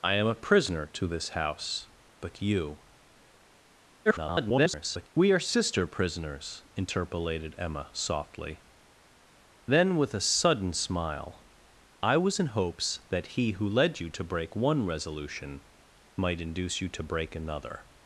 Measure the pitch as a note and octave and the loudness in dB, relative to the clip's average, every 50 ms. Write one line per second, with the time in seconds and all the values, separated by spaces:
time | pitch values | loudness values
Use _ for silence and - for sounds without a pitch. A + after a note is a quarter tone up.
0 | - F2+ G2 G#2 G#2 A2+ A2+ - - - G3+ G3+ C#3+ G#2 F2 D#2+ D2+ - - - | 2 2 2 4 2 2 0 -2 2 4 4 4 6 2 -2 -2 -4 -6 -4 -2
1 | G2 F2 E2+ E2 - - - E2+ D#2 D2+ D2+ - - - - - - - - - | -2 -2 -2 -4 -4 -4 -2 -2 -2 -2 -2 -4 -6 -6 -6 -8 -8 -12 -20 -20
2 | - - - - - E2+ - - G#2 G2+ G#2 F#2+ D#2+ D2 D2+ - - - - - | -20 -20 -14 -10 -10 -10 -8 -4 0 0 2 2 0 -4 -8 -14 -18 -20 -20 -20
3 | - - - - - - - - - - - - _ - - - - - - - | -20 -20 -20 -20 -20 -20 -20 -20 -20 -20 -20 -20 _ -20 -20 -20 -20 -20 -20 2
4 | - G#3+ - - D#2 - - E3+ B2 G#2 A#2+ C#3 D3+ D#3+ - D2+ - - - F2 | 2 2 2 2 -2 -2 -2 -2 0 2 4 4 4 2 2 -4 -6 -6 -6 -8
5 | - - _ D3+ F#3 G3+ F#3+ F3 - - - A#3+ G#3+ - - G2+ F2+ D#2 - - | -10 -2 _ 4 6 6 6 4 2 0 0 2 0 2 0 0 0 0 0 0
6 | F#2 F2 E2 E2+ D#2+ D2+ C#2+ C#2 - - - - - - - - F#2 - - F#2+ | 0 0 0 -4 -6 -8 -8 -10 -12 -14 -14 -16 -20 -10 -6 -4 -4 -2 -2 -2
7 | F2 - - E2+ E2+ E2+ D#2+ D#2+ D#2 D#2+ - - F2+ E2 D#2 C#2+ C#2+ - - - | -2 -2 -4 -4 -2 -2 -4 -4 -6 -8 -8 -6 -6 -4 -4 -6 -8 -8 -8 -6
8 | - - E2+ D2 D2 - - - D#2 D#2 D#2 - - - - - - - - - | -2 -2 -2 -2 -4 -6 -10 -10 -10 -10 -10 -12 -16 -20 -20 -20 -20 -20 -20 -20
9 | - - - - - - - - - - - - - - C3 D#3+ F3+ F#3+ F3+ D#3 | -20 -20 -20 -20 -20 -20 -20 -20 -20 -20 -20 -14 0 4 6 6 6 6 6 4
10 | C#3+ - - G2+ - - - - - F3 D3+ A2 F#2+ F2+ E2 - - - F#2+ E2+ | 2 2 2 -2 0 2 2 4 6 4 4 4 2 -2 -2 -2 -2 -2 -2 -2
11 | E2+ D#2+ D2 C#2 - - - - - - - - - - - - - - - _ | 0 -2 -4 -6 -8 -12 -14 -18 -20 -20 -20 -20 -20 -20 -20 -20 -20 -20 -10 _
12 | - A2 C3 E3 F3+ G3 F#3+ - F#3 C3+ G#2+ A2 F#2 F2 E2 - - - - - | 2 4 4 6 4 2 2 2 -2 0 2 0 0 0 -2 -4 -4 -4 -4 -6
13 | - - F#2+ F2+ F2 - - - B2 A2 G2 F#2 G#2+ G2+ G#2 B2 D3+ F3 - - | -4 -2 -2 -2 -2 -2 -2 0 0 0 0 0 -2 2 4 4 4 2 2 -4
14 | E2+ E2 - - F2+ E2+ F2+ E2+ E2 - - G#2 A#2 C#3+ D#3 D3 A2 F2+ D#2+ D2+ | -10 -8 -6 -8 -6 -4 -2 -4 -4 -4 -2 0 2 2 2 2 0 0 -2 -4
15 | - D#2+ D#2 D2+ D2 C#2+ - - C#2 C#2+ C#2 C2+ - - - - - - - - | -4 -6 -6 -6 -8 -8 -8 -10 -10 -10 -12 -14 -16 -20 -20 -20 -20 -20 -20 -20
16 | - - _ - F#2 F2+ F2 E2+ E2+ E2 D#2+ F2+ F2+ F2 - - F#2 F2 - - | -20 -10 _ 0 0 0 0 0 -4 -4 -2 -2 -2 -2 -2 -4 -4 -4 -6 -8
17 | D#2+ D2+ F2 D#2+ E2 - - E2 D#2+ D#2 D2+ C#2+ - - - - - - - - | -6 -4 -2 -2 -2 -4 -6 -8 -6 -4 -6 -6 -6 -10 -12 -12 -16 -20 -20 -20
18 | - | -20